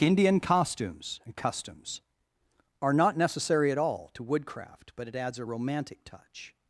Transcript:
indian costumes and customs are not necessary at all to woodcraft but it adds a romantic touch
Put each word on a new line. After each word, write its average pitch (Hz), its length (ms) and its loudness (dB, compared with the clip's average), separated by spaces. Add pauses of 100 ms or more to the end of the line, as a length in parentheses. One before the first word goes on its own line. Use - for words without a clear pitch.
indian 190 380 6
costumes 117 880 0
and 110 100 -14
customs - 640 -8 (800)
are 139 120 4
not 160 240 4
necessary 156 520 2
at 135 80 0
all 113 360 -2
to - 80 -14
woodcraft 123 720 -6
but 120 120 -10
it 113 80 -12
adds 127 240 -6
a 120 60 -8
romantic 123 600 -6
touch - 520 -20 (140)